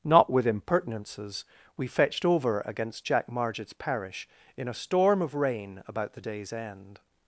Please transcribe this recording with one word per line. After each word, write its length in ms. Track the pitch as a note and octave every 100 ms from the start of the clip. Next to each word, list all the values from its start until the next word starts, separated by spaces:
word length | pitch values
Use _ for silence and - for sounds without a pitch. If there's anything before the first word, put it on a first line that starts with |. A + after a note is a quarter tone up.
'Not 280 | D3+ E3 -
with 160 | C3 A#2
impertinences, 960 | G#2 - F3 F3 A2 G#2 - G#2 F#2+ - - - -
we 80 |
fetched 400 | B2+ - C#3+ -
over 360 | F3 E3+ B2+ G#2
against 440 | - G#2+ A2+ -
Jack 240 | - C3 -
Marget's 460 | B2 A#2 A2+ G#2+
parish 560 | - - A#2+ F#2+ - - _ - -
in 100 | B2
a 80 |
storm 460 | A#2 - F3+ F#3+ G3
of 140 | D#3+
rain 500 | C#3+ C#3 A#2 G2 F#2+ -
about 260 | G#2+ G#2
the 80 | -
day's 320 | G#2+ G#2 G2+
end. 480 | A2+ A2 G2 G2 G2+ _ _